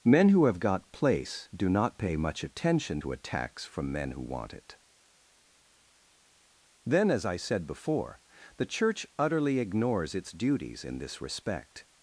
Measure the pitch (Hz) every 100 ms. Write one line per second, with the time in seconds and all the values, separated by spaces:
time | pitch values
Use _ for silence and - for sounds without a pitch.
0 | 120 147 202 196 143 90 107 92 - -
1 | 147 80 - - - 92 95 98 117 -
2 | 95 78 80 - - - 170 165 - 76
3 | 69 65 - 69 60 - - - 71 71
4 | 69 64 62 64 57 - - - _ _
5 | _ _ _ _ _ _ _ _ _ _
6 | _ _ _ _ _ _ _ _ 120 165
7 | 208 120 101 87 - 107 76 76 - 151
8 | 60 - _ - - - 131 - 220 214
9 | - - 151 160 147 131 107 107 120 107
10 | 80 95 - 82 123 131 58 58 65 64
11 | 67 - 65 - - 85 57 - - _